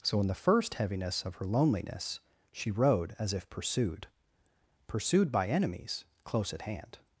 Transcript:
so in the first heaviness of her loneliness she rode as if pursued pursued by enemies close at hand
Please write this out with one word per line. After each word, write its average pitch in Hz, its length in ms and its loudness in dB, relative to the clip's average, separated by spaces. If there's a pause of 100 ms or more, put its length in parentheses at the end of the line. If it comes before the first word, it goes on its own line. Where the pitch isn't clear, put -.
so - 160 2
in 101 80 4
the 95 80 0
first 226 400 2
heaviness 95 500 -2
of 92 100 -6
her - 100 -8
loneliness 110 720 0 (320)
she - 200 -4
rode 104 480 2
as 101 140 -2
if 92 160 -6
pursued - 580 -2 (800)
pursued 170 440 2
by 98 160 2
enemies 127 580 -2 (200)
close - 280 0
at - 100 -8
hand - 340 -8 (240)